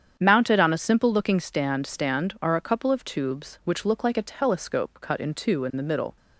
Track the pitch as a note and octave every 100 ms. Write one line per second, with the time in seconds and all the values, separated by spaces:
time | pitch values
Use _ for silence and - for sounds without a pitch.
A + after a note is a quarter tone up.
0 | _ _ F#3 A3 A#3+ G#3 E3 D#3+ - A3+
1 | A#3+ G#3 G3+ F#3+ - D#3+ C#3 C3+ C#3 -
2 | C#3 C3 F#3 - E3 E3 - A3+ C4 C4+
3 | - - C3+ C3+ - - - E3+ G3+ A3
4 | A#3+ A#3+ G#3+ - C4+ F3+ - C3 E2 -
5 | - D3+ D3 D3+ - D#3+ C3 C3 D3 C#3+
6 | - _ _